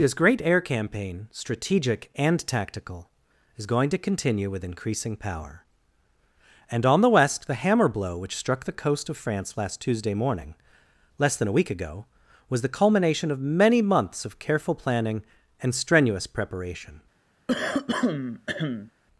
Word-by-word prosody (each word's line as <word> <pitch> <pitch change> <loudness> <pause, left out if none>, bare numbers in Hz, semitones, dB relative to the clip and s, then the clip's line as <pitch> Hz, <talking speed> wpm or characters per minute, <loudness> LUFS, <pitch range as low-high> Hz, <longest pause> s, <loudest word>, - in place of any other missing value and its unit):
This 135 -2 +3
great 210 +10 +5
air 175 +2 +4
campaign, 105 - -5
strategic 125 - -2
and 160 +5 +2
tactical, 95 -6 -6 0.4
is 105 - -10
going 125 +4 +2
to 190 - 0
continue 130 - -1
with 95 -1 -7
increasing 105 +5 -5
power. 85 -6 -10 1.1
And 120 +2 +1
on 130 - +7
the 250 - +7
west 145 - +5
the 140 -5 -4
hammer 215 +5 +5
blow 95 -6 -5
which 95 +2 -7
struck 130 +1 -2
the - - -7
coast 145 0 -1
of 160 - -6
France 100 -5 -6
last 100 -3 -5
Tuesday 110 -4 -2
morning, 105 - -3 0.6
less 145 0 +3
than 115 - -1
a 100 - 0
week 180 - +3
ago, 95 +2 -8 0.4
was 125 -2 -1
the 135 - -2
culmination 180 -6 +4
of 145 -2 -2
many 200 - +5
months 195 -3 +1
of - - -12
careful 155 +2 0
planning 115 -7 -2 0.4
and 125 -2 -1
strenuous 130 - +4
preparation. 90 -4 -8
125 Hz, 145 wpm, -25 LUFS, 100-155 Hz, 1.1 s, on